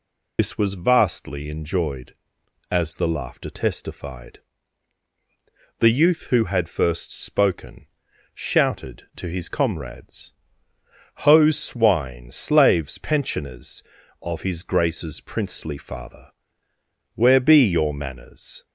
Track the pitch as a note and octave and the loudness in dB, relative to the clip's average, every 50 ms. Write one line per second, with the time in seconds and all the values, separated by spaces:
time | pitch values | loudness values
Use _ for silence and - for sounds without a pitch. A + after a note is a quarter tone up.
0 | _ _ _ _ _ _ _ - G#2 - - - G#2 G2 G2 F#2 F2 B2 B2+ B2 | _ _ _ _ _ _ _ -2 -2 -2 0 -2 -2 -2 -2 -4 0 2 4 4
1 | G#2+ F#2 - - _ - C#2+ D2 D2 D2 D2+ D#2 D#2 - F#2+ F2+ E2 D2 C2+ C2 | 4 2 0 -10 _ -8 -8 -6 -6 -6 -6 -6 -6 -2 0 0 0 0 -4 -8
2 | B1+ - _ _ _ _ _ _ _ _ _ _ _ _ F#2 F2+ E2+ - - - | -10 -14 _ _ _ _ _ _ _ _ _ _ _ _ 0 0 0 -2 -2 -2
3 | F2 E2 E2 D2 C2 B1 - - - D2+ _ - - G#2+ F#2 - _ - D2 - | -2 -2 0 -4 -6 -8 -12 -10 -12 -12 _ -2 -2 -2 -2 -2 _ -10 -10 -8
4 | - C#2 C2 A#1+ A#1 A#1 - - _ _ _ _ _ _ _ _ _ _ _ _ | -10 -10 -10 -10 -14 -16 -18 -20 _ _ _ _ _ _ _ _ _ _ _ _
5 | _ _ _ _ _ _ _ _ _ _ _ _ _ _ _ _ A2+ A#2 A2+ C3+ | _ _ _ _ _ _ _ _ _ _ _ _ _ _ _ _ 4 4 4 6
6 | D#3+ F3+ E3+ - - - B2+ A#2 A2 F2 G2 F#2 E2+ - - - F2+ E2+ D#2+ - | 2 2 2 -2 -2 2 2 2 2 2 0 -2 -2 -2 -2 0 0 0 0 -2
7 | - - - - - - _ - G2+ G2+ F2+ - - B1 A1 G#1+ - _ _ _ | -8 -8 -6 -6 -6 -2 _ 2 2 2 0 -4 -12 -16 -16 -18 -20 _ _ _
8 | _ _ _ _ _ _ _ - - - - E3 C#3+ C3+ A2+ - - C2 A#1 - | _ _ _ _ _ _ _ -12 -10 0 0 2 2 2 -2 -6 -8 -10 -12 -12
9 | - _ _ - - E2+ F2 F#2 E2+ - - - C#3+ A#2+ F#2+ D#2 C#2 A#1+ A1+ B1+ | -18 _ _ -8 -6 -4 -4 -4 -6 -6 -2 -2 0 0 0 -4 -6 -8 -10 -12
10 | - _ - - - - _ _ _ _ _ _ _ _ _ _ _ _ _ _ | -16 _ -14 -14 -14 -14 _ _ _ _ _ _ _ _ _ _ _ _ _ _
11 | _ _ _ - - D3 D#3 D#3+ D#3 D#3 D3+ - - - - A#2 A2+ G#2+ F#2 D#2 | _ _ _ 0 4 6 6 8 6 4 2 2 -2 -2 0 2 4 4 4 2
12 | C#2 C2 B1 A#1+ B1 A#1+ - - - - D3+ D3+ C#3 B2 G2 E2+ D2+ - - - | -2 -6 -10 -12 -12 -8 -6 -6 -2 2 4 4 6 6 4 2 0 -4 -10 -10
13 | - - D3+ D3 C3+ - - F#2 D2 C2+ B1 A#1 - - - - _ _ _ _ | -4 -2 -2 -2 -2 -2 -6 -6 -6 -6 -10 -10 -12 -12 -12 -12 _ _ _ _
14 | _ _ _ _ - E2+ E2+ D#2+ - F#2+ F2+ E2 - - F#2 F2 E2+ E2+ D#2+ - | _ _ _ _ -6 -6 -6 -2 -2 -4 -4 -4 -4 0 2 2 2 2 0 -2
15 | - D#2 D2+ - _ - - A#2 G2+ F2+ - - - E2 D2 C#2+ - - C2 B1 | -6 -6 -8 -8 _ -6 -4 -4 -2 -2 -4 -6 -4 -6 -6 -6 -8 -10 -10 -10
16 | A#1+ A1 - B1+ C2+ _ _ _ _ _ _ _ _ _ _ _ _ _ _ _ | -10 -12 -16 -18 -20 _ _ _ _ _ _ _ _ _ _ _ _ _ _ _
17 | _ _ _ - A#2+ B2 C3 C3 B2+ D#3+ D#3 D3+ B2+ G2+ E2+ D#2+ D2+ D2+ D2 C#2+ | _ _ _ 2 4 4 6 6 6 6 6 8 6 6 2 2 0 0 -2 -4
18 | C#2+ C2+ C2 B1 B1 - - - - - - - _ _ | -6 -8 -8 -12 -16 -18 -16 -12 -10 -10 -10 -12 _ _